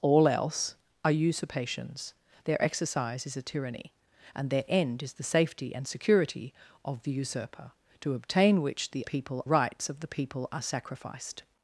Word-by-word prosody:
All 150 +2 +8
else 155 +1 +1 0.3
are 155 - +7
usurpations, 155 -3 -1 0.3
their 155 -1 +2
exercise 145 -6 0
is 140 -1 -7
a 135 - -6
tyranny, 130 -3 -6 0.4
and 135 0 -4
their 135 0 +1
end 145 -10 +2
is 130 -2 -8
the - - -11
safety 160 -6 +2
and 130 +1 -7
security 155 - +3 0.3
of 135 -4 -6
the 145 - -2
usurper, 135 -1 -6 0.3
to 140 -3 -2
obtain 190 - +5
which 140 - -2
the 130 -4 -5
people 130 -2 -5
rights 155 +1 +2
of 145 0 -9
the 160 - -8
people 130 -2 -5
are - - -5
sacrificed. - - -6
140 Hz, 160 wpm, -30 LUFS, 130-155 Hz, 0.4 s, All